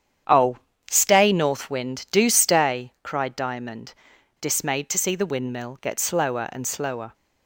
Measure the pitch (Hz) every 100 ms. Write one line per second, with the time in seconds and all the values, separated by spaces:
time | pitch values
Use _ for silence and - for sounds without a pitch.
0 | _ _ - 143 127 123 _ _ - -
1 | - 196 208 185 147 135 - 135 127 131
2 | - - 233 - - 170 143 123 123 _
3 | - 147 131 123 127 123 120 113 117 -
4 | _ _ _ _ 151 - 151 135 143 -
5 | - 185 190 135 127 123 120 135 123 -
6 | - 175 143 120 113 127 127 - 143 120
7 | 113 _ _ _